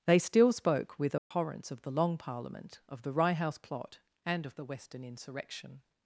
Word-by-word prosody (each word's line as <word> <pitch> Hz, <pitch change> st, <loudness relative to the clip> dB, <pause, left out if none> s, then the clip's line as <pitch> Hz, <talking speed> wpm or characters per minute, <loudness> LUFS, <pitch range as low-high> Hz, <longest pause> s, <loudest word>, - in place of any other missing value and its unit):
They 170 Hz, +1 st, +10 dB
still 230 Hz, +7 st, +7 dB
spoke 165 Hz, -, 0 dB
with 145 Hz, -1 st, -1 dB
abhorrence 170 Hz, -3 st, -3 dB
of 135 Hz, -5 st, -11 dB
the 140 Hz, -, -7 dB
Long 165 Hz, +4 st, +2 dB
Parliament, 180 Hz, +10 st, -10 dB
of 135 Hz, -4 st, -13 dB
the 140 Hz, -, -4 dB
Rye 165 Hz, +5 st, +4 dB
House 155 Hz, -2 st, -2 dB
Plot, -, -, -10 dB, 0.3 s
and 175 Hz, -3 st, -1 dB
of 130 Hz, -, -15 dB
the 150 Hz, -, -10 dB
Western 130 Hz, -2 st, -11 dB
insurrection. 120 Hz, -, -11 dB
155 Hz, 190 wpm, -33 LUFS, 135-175 Hz, 0.3 s, They